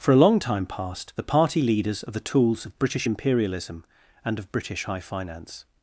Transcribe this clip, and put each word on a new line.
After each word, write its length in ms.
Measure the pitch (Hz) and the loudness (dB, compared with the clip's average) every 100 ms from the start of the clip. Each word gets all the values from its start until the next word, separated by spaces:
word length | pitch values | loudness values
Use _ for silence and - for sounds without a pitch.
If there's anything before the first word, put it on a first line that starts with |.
For 120 | - | 6
a 100 | 131 | 8
long 160 | 175 220 | 8 6
time 260 | - 101 | 0 -2
past 480 | 92 - 92 90 - | -4 -6 -8 -8 -10
the 60 | - | -10
party 400 | - 147 160 165 | 0 2 2 2
leaders 420 | 123 104 101 101 | 2 2 0 -4
are 60 | - | -6
the 80 | 104 | -8
tools 460 | - 139 117 113 | 0 2 4 2
of 140 | - _ | -6 _
British 280 | 131 127 | -2 -2
Imperialism 760 | 120 104 135 123 101 92 - 82 _ _ _ _ | -2 -2 0 0 0 -4 -8 -14 _ _ _ _
and 140 | 113 110 | -6 -6
of 140 | 98 | -4
BRITISH 320 | 117 - 95 | -6 -6 -8
HIGH 160 | - 95 | -6 -8
FINANCE." 640 | - 98 92 82 82 - _ _ | -6 -8 -8 -12 -14 -18 _ _